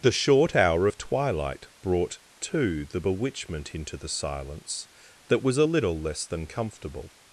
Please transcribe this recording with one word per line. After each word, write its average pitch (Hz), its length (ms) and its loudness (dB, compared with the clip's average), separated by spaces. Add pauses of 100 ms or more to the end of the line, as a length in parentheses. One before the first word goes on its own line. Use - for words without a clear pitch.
The 123 100 6
short 143 440 4
hour 90 320 6
of 104 120 2
twilight 85 680 -2 (140)
brought, 90 400 0 (180)
too, 87 480 0
the 90 140 -6
bewitchment 92 760 -4
into 80 220 -8
the 73 140 -10
silence 71 760 -8 (400)
that 123 140 2
was 127 140 2
a 151 80 4
little 131 400 2
less 78 240 -4
than 82 220 -6
comfortable. 82 680 -8 (200)